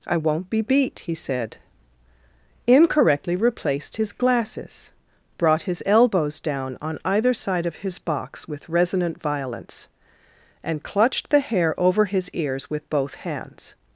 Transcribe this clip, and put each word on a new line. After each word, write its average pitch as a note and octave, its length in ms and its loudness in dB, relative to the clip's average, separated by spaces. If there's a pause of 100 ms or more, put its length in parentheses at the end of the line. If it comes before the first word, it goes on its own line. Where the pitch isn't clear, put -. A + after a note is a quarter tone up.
"I E3+ 100 0
won't D#3 320 -2
be A3 140 0
beat," C4+ 400 0
he E3 140 -4
said B2 420 -4 (1080)
incorrectly B3 680 4
replaced F#3 640 -2
his A3 160 -2
glasses, - 800 -4 (460)
brought D#3 240 4
his F3 220 -4
elbows G3 560 4
down C3+ 400 -4
on D#3 240 -6
either A3 280 2
side F3+ 320 -2
of E3+ 120 -4
his F#3 220 -6
box - 500 -6
with D3 200 -10
resonant F3 540 0
violence, C#3 680 -6 (760)
and D#3 200 -4
clutched - 480 0
the C#4+ 100 6
hair F3 380 0
over F#3 280 4
his F#3 240 -2
ears C#3 380 -4
with D3+ 220 -6
both C#3 240 0
hands.... - 600 -8 (180)